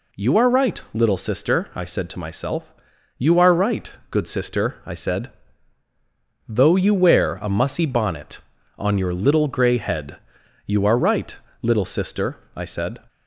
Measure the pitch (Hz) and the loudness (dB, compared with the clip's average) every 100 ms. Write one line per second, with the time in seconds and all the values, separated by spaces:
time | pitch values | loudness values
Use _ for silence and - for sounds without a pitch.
0 | _ - 104 185 247 254 262 - - 113 | _ -4 2 2 4 2 0 -2 -8 0
1 | 113 95 - 98 - 139 196 - 90 - | 2 2 -2 -4 -2 -2 -2 -10 -6 -6
2 | 87 92 82 - 82 139 - _ _ _ | -6 -8 -8 -8 -6 -6 -8 _ _ _
3 | _ _ 139 170 180 170 214 156 - - | _ _ 2 4 4 4 0 -2 -8 -20
4 | - 107 85 101 - 101 113 - - 85 | -4 -2 -2 -4 -4 -2 -4 -6 -10 -6
5 | - 90 123 _ _ _ _ _ _ _ | -4 -4 -6 _ _ _ _ _ _ _
6 | _ _ _ _ - 107 147 185 190 202 | _ _ _ _ -6 4 4 6 2 4
7 | 175 117 80 92 104 101 135 - 156 123 | 4 4 2 -2 -2 0 0 0 0 0
8 | 107 78 73 - _ _ _ - 104 101 | 0 -4 -10 -16 _ _ _ -6 -2 0
9 | 92 90 117 156 151 127 123 123 - 82 | 0 0 2 2 0 2 2 2 -2 -4
10 | 71 - _ _ _ _ - 101 101 123 | -6 -16 _ _ _ _ -2 0 2 2
11 | 170 202 92 - _ _ 113 110 95 - | 2 0 -4 -14 _ _ 0 0 0 -2
12 | 95 - 104 147 _ - 90 - 87 120 | -4 -4 -4 -6 _ -10 -8 -6 -6 -8
13 | _ _ | _ _